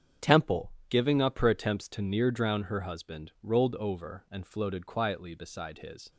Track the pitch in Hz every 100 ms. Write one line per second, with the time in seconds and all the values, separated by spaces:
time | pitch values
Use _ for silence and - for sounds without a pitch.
0 | _ _ - 156 - 85 - - - 120
1 | 123 143 135 - 117 104 107 104 - -
2 | 98 104 123 120 110 104 98 101 92 82
3 | - 80 80 _ 104 117 127 - 107 90
4 | 80 95 _ 98 92 107 101 92 87 -
5 | 110 90 87 82 82 - 80 78 - -
6 | -